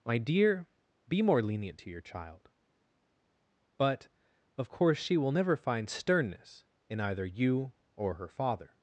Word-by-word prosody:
My 115 0 +1
dear, 185 - +3 0.4
be 175 +6 +2
more 195 - +5
lenient 105 -3 -5
to 90 - -14
your 85 -1 -11
child. 80 -3 -14 1.3
But 135 -1 +1 0.5
of 130 -3 -5
course 165 -4 +3
she 175 +4 +1
will 135 -3 +2
never 175 0 +3
find 115 -5 -3
sternness 160 - -1 0.2
in 110 0 -5
either 100 -2 -2
you 130 +7 0 0.2
or 100 -4 -2
her - - -11
father." - - -4
125 Hz, 150 wpm, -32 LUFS, 105-165 Hz, 1.3 s, more